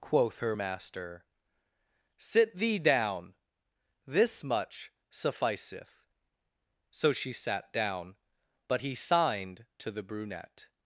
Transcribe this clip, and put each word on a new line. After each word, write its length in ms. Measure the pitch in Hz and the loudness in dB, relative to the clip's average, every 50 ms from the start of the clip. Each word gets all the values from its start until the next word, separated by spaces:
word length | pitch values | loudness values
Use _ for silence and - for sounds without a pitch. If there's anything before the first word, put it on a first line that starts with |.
Quoth 380 | - - - 143 123 113 - - | -2 4 4 4 4 4 0 -2
her 180 | 120 113 110 | -2 -2 0
master, 680 | 104 101 95 95 92 - - - 95 90 87 87 87 _ _ _ _ _ _ _ _ _ _ _ _ _ _ _ _ _ _ _ | 0 -2 -4 -4 -6 -8 -10 -8 -8 -8 -8 -10 -14 _ _ _ _ _ _ _ _ _ _ _ _ _ _ _ _ _ _ _
'Sit 400 | _ - - - 226 226 214 - | _ -8 4 6 6 6 6 2
thee 220 | 180 214 226 214 190 | 0 0 2 2 4
down; 560 | 147 151 139 123 110 104 98 87 87 92 - _ _ _ _ _ _ _ _ _ _ _ _ _ _ | 4 4 6 6 4 0 -2 -4 -6 -12 -20 _ _ _ _ _ _ _ _ _ _ _ _ _ _
this 360 | 131 135 180 220 - - - | -2 2 2 2 2 0 -4
much 480 | - 135 123 107 92 - - - - - _ _ _ _ | -2 0 0 0 0 -4 -10 -12 -12 -14 _ _ _ _
sufficeth;' 960 | - - - 151 - - 135 117 107 - - - 95 - - - _ _ _ _ _ _ _ _ _ _ _ _ _ _ _ _ _ _ _ _ | -10 -2 -2 -2 0 0 0 0 0 -2 -6 -8 -8 -10 -14 -16 _ _ _ _ _ _ _ _ _ _ _ _ _ _ _ _ _ _ _ _
so 220 | - - - 156 | -4 2 2 2
she 200 | 131 - - 131 | 2 2 -4 -4
sat 400 | 123 - - 117 104 98 - _ | -4 -4 -2 -2 -2 -4 -4 _
down 440 | - 117 107 101 95 90 87 92 95 _ _ _ _ _ _ _ _ _ _ - | -2 0 0 0 -2 -4 -6 -10 -14 _ _ _ _ _ _ _ _ _ _ -2
but 140 | 127 123 | -2 0
he 140 | 123 139 131 | 0 -4 -2
signed 680 | - - - 175 170 165 139 110 98 95 95 92 87 120 _ _ _ | -2 2 4 4 4 4 2 0 -2 -6 -8 -10 -14 -18 _ _ _
to 120 | - 113 | -10 -6
the 120 | 101 107 | -6 -6
brunette. 640 | 98 95 107 107 107 104 95 82 - - _ - - _ _ _ _ | -8 -6 -8 -8 -6 -6 -8 -10 -10 -14 _ -20 -20 _ _ _ _